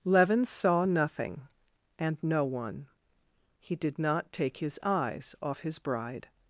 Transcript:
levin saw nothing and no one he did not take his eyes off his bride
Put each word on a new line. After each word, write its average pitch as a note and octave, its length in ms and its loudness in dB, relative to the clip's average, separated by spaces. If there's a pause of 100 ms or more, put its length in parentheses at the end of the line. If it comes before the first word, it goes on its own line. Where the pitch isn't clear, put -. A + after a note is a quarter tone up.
levin F#3+ 420 6
saw F3 400 2
nothing D3+ 580 0 (560)
and D#3+ 240 -2
no D#3 220 2
one B2+ 440 -6 (720)
he - 160 -6
did D#3 240 -4
not D#3 340 0
take C3+ 260 -2
his D3+ 240 -4
eyes D#3 600 -2
off C#3+ 180 -6
his D#3 180 -6
bride B2 500 -6 (220)